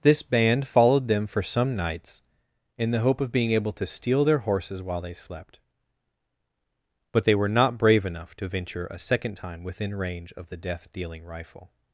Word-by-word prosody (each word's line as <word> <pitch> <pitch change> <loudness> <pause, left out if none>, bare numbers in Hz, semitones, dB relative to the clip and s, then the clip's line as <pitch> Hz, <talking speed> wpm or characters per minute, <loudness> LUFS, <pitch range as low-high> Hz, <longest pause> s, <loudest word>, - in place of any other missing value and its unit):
This 150 +1 +5
band 120 +3 +3
followed 125 +2 +5
them 105 -1 +1
for 105 0 -3
some 120 +7 0
nights, 85 - -6 0.6
in 115 0 -1
the 120 -1 0
hope 130 +4 +2
of 135 -3 -2
being 120 -3 +1
able 110 -1 +1
to 100 - -5
steal 130 +9 0
their 155 -1 +4
horses 95 -5 -3
while 90 -2 -5
they 90 0 -10
slept; 90 - -15 1.5
but - - +2
they 110 - +6
were 100 0 0
not 120 +3 +3
brave 110 -2 +5
enough 85 -2 -9
to 100 - -6
venture 90 -1 -6
a - - -12
second 120 +2 -1
time 85 -1 -12
within 100 +3 -7
range 90 -3 -7
of 90 -2 -15
the 90 - -11
death 85 -1 -8
dealing 85 -4 -10
rifle. 85 -1 -15
105 Hz, 190 wpm, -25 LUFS, 90-120 Hz, 1.5 s, they